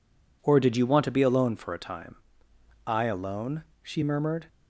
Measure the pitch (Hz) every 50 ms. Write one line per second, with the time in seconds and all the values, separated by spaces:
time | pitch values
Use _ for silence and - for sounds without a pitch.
0 | _ _ _ _ _ _ _ _ _ 151 147 139 127 127 113 123 123 123 139 151
1 | 139 139 123 135 135 127 123 131 127 120 107 - - - 87 85 - - 90 85
2 | 87 - - _ _ _ _ _ _ _ _ _ _ _ - _ _ 120 113 110
3 | 120 117 104 90 92 98 98 104 113 127 147 160 160 _ _ _ _ - - 160
4 | 147 147 147 147 151 156 160 165 165 - _ _ _